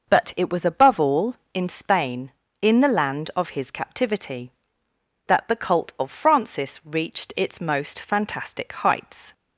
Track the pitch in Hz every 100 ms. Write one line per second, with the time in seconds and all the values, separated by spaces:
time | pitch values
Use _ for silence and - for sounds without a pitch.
0 | _ 202 - - 180 180 180 - 269 208
1 | 143 143 226 - _ 185 180 - - 190
2 | 135 123 135 _ _ _ 214 233 285 196
3 | 143 143 156 - 175 147 131 - - -
4 | 247 208 - 127 123 _ _ _ _ _
5 | _ _ - - - 226 - 175 - -
6 | 135 - 214 196 143 - 139 - 156 160
7 | 160 - - - 196 - 165 147 147 -
8 | - 208 208 139 - - - - 147 -
9 | _ - - _ _